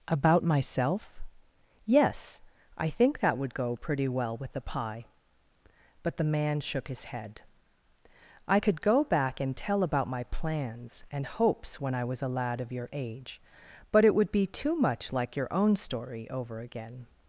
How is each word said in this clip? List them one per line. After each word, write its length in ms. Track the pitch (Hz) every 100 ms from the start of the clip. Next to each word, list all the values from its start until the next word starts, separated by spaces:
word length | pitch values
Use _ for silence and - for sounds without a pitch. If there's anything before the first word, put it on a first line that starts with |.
| -
"About 360 | 160 160 170
myself?" 760 | 170 143 - - 127 196 - - - - _ _ _ _
"Yes. 560 | - 269 233 - - - - _ _
I 140 | - 160
think 300 | - 254 302
that 180 | 180 120
would 160 | 135
go 220 | - 123
pretty 320 | 120 - 139 135
well 280 | 127 117
with 180 | 113 135
the 80 | 135
pie." 440 | - 139 113 110 - _ _ _ _ _ _ _ _ _
But 160 | 165 -
the 60 |
man 360 | 151 151 151 147
shook 280 | - 135 -
his 160 | 127
head. 400 | - 120 107 107 - _ _ _ _ _ _ _ - - -
"I 120 | 202
could 220 | 214 160
go 240 | 208 247
back 380 | 302 160 131 -
and 160 | 135 131
tell 260 | - 202
about 240 | 175 143 123
my 160 | 127
plans 800 | 123 - 160 156 127 117 120 - -
and 140 | 143 139
hopes 560 | - 226 - - -
when 120 | 135
I 120 | 127 123
was 160 | 127
a 80 | 131
lad 320 | 127 123 120
of 100 | 120
your 160 | 123 120
age, 480 | 147 120 117 127 - _ - - - -
but 140 | 214 214
it 100 | -
would 160 | 202
be 140 | 208 196
too 320 | - 294 330
much 340 | 185 117 -
like 240 | 127 123 -
your 180 | 131
own 220 | 170 208 202
story 540 | - 120 127 117 113
over 320 | 131 120 113
again. 460 | 120 117 113 123 117 _